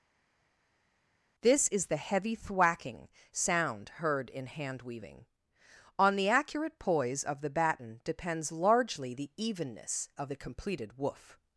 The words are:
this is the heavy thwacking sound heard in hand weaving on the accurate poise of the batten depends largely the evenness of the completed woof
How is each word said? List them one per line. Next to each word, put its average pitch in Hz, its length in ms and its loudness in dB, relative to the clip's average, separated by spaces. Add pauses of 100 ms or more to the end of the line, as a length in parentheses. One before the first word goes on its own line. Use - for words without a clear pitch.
(1400)
this 269 260 6
is 196 180 0
the 156 120 0
heavy 196 360 0
thwacking 170 760 0 (220)
sound 147 580 0
heard 143 420 -2
in 131 160 -8
hand 131 340 -8
weaving 113 460 -12 (720)
on 196 160 6
the 196 140 2
accurate 302 500 0
poise 139 440 2
of 139 180 -4
the 147 100 -4
batten 135 520 0
depends 160 480 -4
largely 170 640 2
the 143 240 -8
evenness 175 800 -6
of 143 160 -6
the 151 60 -4
completed 127 640 -8
woof - 420 -6 (180)